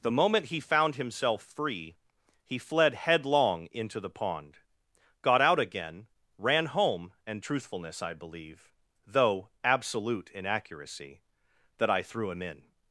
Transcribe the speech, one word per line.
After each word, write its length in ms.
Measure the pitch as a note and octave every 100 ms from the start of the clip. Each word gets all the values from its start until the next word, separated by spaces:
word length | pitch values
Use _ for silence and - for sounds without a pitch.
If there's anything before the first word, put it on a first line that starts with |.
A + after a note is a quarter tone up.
The 100 | A#2
moment 360 | B2 F#3+ G#3+ D#3
he 120 | D#3+
found 360 | - D#3 D#3
himself 480 | C3+ B2 - B2+ A2
free, 520 | - - D3+ G2 D#2+ - _ _ _ _
he 140 | _ B2+
fled 380 | - D#3+ D#3
headlong 720 | A#2+ - E3 C#3 C#3+ A#2 E2+ E2+
into 280 | A#2 A2 A2+
the 100 | F#2+
pond, 480 | - G2+ D#2+ D2 - _ _ _ _ _ _
got 200 | C3 B2+
out 180 | C#3+ F3
again, 480 | G#2+ G2 E2 E2+ A2 _ _ -
ran 280 | A2 D#3 D#3+
home, 460 | D3+ F#3+ F#2 F2 _ -
and 180 | G#2+
truthfulness 580 | - C#3+ - F#2+ E2 -
I 140 | E2+
believe, 580 | D#2+ E2 E2+ D#2 D#2 _ _ _ _
though 440 | - A#2+ A#2+ F#2+ F#2+ _
absolute 680 | A#2+ B2+ - A#2 G#2+ A2 -
inaccuracy, 920 | G2 F#2+ G#2+ - D#2 C#2+ - C#2 C#2 _ _ _ _ _ _
that 120 | G#2+
I 120 | F#2+
threw 280 | - A2+ G#2
him 100 | F2
in. 220 | F2+ D2 _ _ _